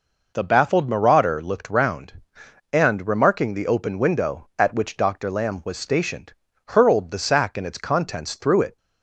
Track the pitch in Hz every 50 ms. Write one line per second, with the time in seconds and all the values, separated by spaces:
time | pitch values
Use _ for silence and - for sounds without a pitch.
0 | _ _ _ _ _ _ _ 107 98 90 113 123 147 - - 180 151 123 113 107
1 | 104 117 147 156 113 87 78 76 80 90 98 92 - - 98 117 135 123 85 69
2 | 67 - - - - _ _ - - - _ _ _ _ - 156 165 127 107 95
3 | 90 104 107 104 131 180 190 - 151 113 101 98 98 92 117 113 - 107 95 95
4 | 120 165 180 117 90 78 69 80 - _ _ - 107 98 113 117 107 - - -
5 | 107 98 95 _ - 98 95 104 113 110 98 92 - 92 90 - - - 139 131
6 | 175 - - - - - _ _ _ _ _ _ _ - - 208 247 240 151 107
7 | 92 82 101 98 - - 139 143 127 98 _ 107 92 87 82 - - - 139 170
8 | 170 - - 87 78 - - _ - 135 175 196 - 92 _ _ _ _ _ _